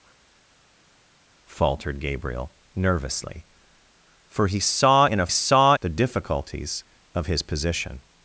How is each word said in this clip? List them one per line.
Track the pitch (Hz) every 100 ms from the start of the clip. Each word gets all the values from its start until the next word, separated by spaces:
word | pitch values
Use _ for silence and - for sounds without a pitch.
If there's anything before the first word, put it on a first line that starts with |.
| _ _ _ _ _ _ _ _ _ _ _ _ _ _
faltered | _ - 76 69 73 69
Gabriel, | 73 67 67 62 65 _ _
nervously, | - 92 87 69 - - 80 - _ _ _ _ _ _ _ _
for | - 101
he | 98
saw | - - 131 135
in | 143 101
a | 87
saw | - - 135 139 143
the | 90
difficulties | 78 127 104 - 71 - - - - _ _ _
of | 87 80
his | 78
position. | - 78 82 85 - 64 _ _